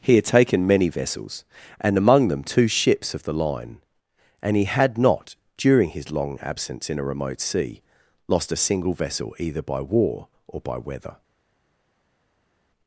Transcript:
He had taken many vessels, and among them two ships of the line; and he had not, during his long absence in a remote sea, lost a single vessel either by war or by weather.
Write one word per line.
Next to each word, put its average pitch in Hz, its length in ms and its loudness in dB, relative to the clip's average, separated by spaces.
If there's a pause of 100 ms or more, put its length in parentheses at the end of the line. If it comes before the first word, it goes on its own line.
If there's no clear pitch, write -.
He 127 120 6
had 104 100 4
taken 117 400 4
many 95 240 4
vessels, 65 560 -8 (340)
and 101 160 0
among 113 340 6
them 71 140 -4
two 120 240 2
ships - 460 0
of 78 100 -10
the 78 120 -6
line; 64 420 -4 (640)
and 107 160 0
he 101 60 2
had 123 340 0
not, 117 380 2 (220)
during 127 320 4
his 73 220 -10
long 71 280 -4
absence - 500 -8
in 76 80 -4
a 71 60 -4
remote 69 360 -6
sea, 65 420 -4 (460)
lost 90 240 0
a 80 120 -2
single 90 320 0
vessel 76 420 -6
either 76 240 -4
by 67 200 -6
war 76 460 0 (200)
or 80 120 -12
by 62 200 -6
weather. 64 380 -12 (1700)